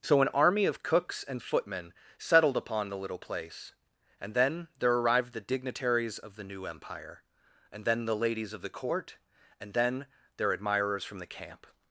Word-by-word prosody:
So 145 -2 +5
an 135 - +5
army 175 +9 +5
of - - -1
cooks 170 +2 +1
and 130 -3 -7
footmen 90 -4 -3 0.2
settled 160 -5 +6
upon 110 -3 -2
the 100 - -5
little 95 -2 -6
place, 80 -2 -8 0.5
and 100 +2 -9
then 140 +8 +2
there 125 -1 +4
arrived 120 +1 +3
the 115 -3 -8
dignitaries 125 -3 -1
of 105 -1 -14
the 105 - -9
new 95 -1 -10
Empire, 85 -3 -10 0.5
and 105 - -12
then 115 0 +2
the 110 -1 +1
ladies 110 -1 -1
of 110 -4 -10
the - - -5
Court, - - -4 0.4
and 100 0 -12
then 125 +3 +1 0.3
their - - +2
admirers 100 -1 0
from - - -9
the - - -10
camp. - - -13
115 Hz, 180 wpm, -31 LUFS, 100-130 Hz, 0.5 s, settled